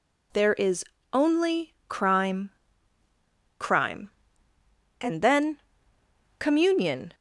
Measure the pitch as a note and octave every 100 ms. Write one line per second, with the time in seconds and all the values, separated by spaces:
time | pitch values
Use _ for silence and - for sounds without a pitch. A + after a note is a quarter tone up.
0 | _ _ _ G#3 G#3 - G3 F3 - _
1 | _ B3+ D#4 E4 E4+ E4 D#4+ _ _ -
2 | G3 F#3+ F#3+ F#3+ G3 _ _ _ _ _
3 | _ _ _ _ _ _ - F3 B2+ E2+
4 | G3+ _ _ _ _ _ _ _ _ _
5 | B3 D#3+ G#3+ C#4+ D4+ D4 _ _ _ _
6 | _ _ _ _ G#3 G3 F#4+ F#4+ F3 C3
7 | E3+ -